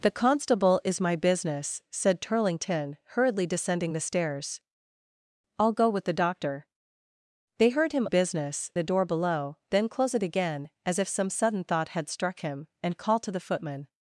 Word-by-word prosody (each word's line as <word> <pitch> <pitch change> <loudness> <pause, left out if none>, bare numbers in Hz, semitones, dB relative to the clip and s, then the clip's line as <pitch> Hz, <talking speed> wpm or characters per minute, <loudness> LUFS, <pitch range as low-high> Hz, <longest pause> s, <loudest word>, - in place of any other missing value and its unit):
"The 210 - +4
constable 240 -6 +4
is 190 -2 0
my 175 -2 +2
business," 170 -4 0
said 190 -4 +2
Turlington, 175 -9 -1 0.2
hurriedly 240 -6 +2
descending 175 -1 -1
the 160 - -2
stairs; 155 -3 -2 1.0
"I'll 220 +2 +5
go 230 +1 +4
with 195 -4 -2
the 175 0 0
doctor." 150 -5 -1 0.9
They 230 +1 +8
heard 310 +5 +2
him 270 -7 +1
business 170 -6 0
the 175 -1 -2
door 190 0 +3
below, 160 -4 -1
then 200 +3 +3
close 260 +1 0
it 220 - +1
again 160 -5 -2
(as 180 0 0
if 195 -1 +1
some 195 -1 -1
sudden 210 -2 +1
thought 160 -2 -1
had 165 -3 -5
struck 180 +1 -3
him), 145 -2 -7 0.2
and 175 0 -3
call 220 +1 +2
to 215 - -7
the 185 -2 -4
footman. 145 -5 -6
180 Hz, 170 wpm, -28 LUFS, 160-205 Hz, 1.0 s, They